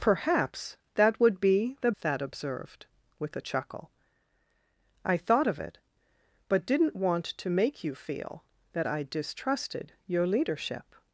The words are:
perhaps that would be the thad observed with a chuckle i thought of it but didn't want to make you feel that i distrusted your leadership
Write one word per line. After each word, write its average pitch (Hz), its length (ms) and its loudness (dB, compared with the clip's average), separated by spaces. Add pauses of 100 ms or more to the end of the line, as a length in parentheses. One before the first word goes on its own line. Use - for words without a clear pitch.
perhaps 208 760 0 (180)
that 220 240 4
would 226 200 4
be 208 420 2
the 240 160 2
thad 143 240 -2
observed - 640 -8 (320)
with 151 180 -8
a 135 60 -6
chuckle - 480 -6 (1120)
i 185 140 2
thought 254 300 2
of 165 120 -2
it 73 200 -10 (720)
but 185 180 2
didn't 294 280 2
want 175 300 0
to - 240 -8
make 196 340 0
you 139 120 -4
feel - 500 -10 (280)
that 165 120 -2
i 151 160 -2
distrusted - 920 -6 (120)
your 175 220 0
leadership 180 680 -2 (180)